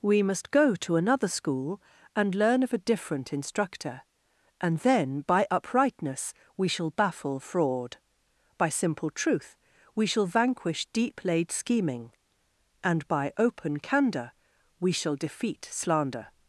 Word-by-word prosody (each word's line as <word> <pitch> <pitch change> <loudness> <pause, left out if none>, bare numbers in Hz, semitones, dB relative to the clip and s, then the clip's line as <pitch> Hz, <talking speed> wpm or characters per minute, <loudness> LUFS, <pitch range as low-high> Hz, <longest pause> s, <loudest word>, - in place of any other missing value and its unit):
We 205 0 +5
must 195 -2 -2
go 285 -7 +6
to 170 0 -1
another 215 +6 +3
school 155 +3 -3 0.3
and 205 -3 +2
learn 230 +6 +4
of 250 - -3
a 235 - +2
different 165 - -2
instructor, 180 +8 -4 0.6
and 170 -3 +1
then 145 - +3
by 180 +6 +4
uprightness 185 - 0 0.2
we 190 -1 +1
shall 165 -1 -1
baffle 150 -8 -1
fraud, 130 -7 -2 0.6
by 170 - +3
simple 155 +1 -1
truth 335 - -1 0.4
we 220 -1 +2
shall 210 0 +2
vanquish 230 -4 +1
deep 230 -3 -2
laid 170 -1 +1
scheming, 140 - -1 0.7
and 170 -5 +1
by 145 -4 0
open 205 -10 0
candour 250 - +1 0.5
we 180 0 +2
shall 155 -3 0
defeat 160 - -6
slander. 145 -9 -1
180 Hz, 135 wpm, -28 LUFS, 150-215 Hz, 0.7 s, go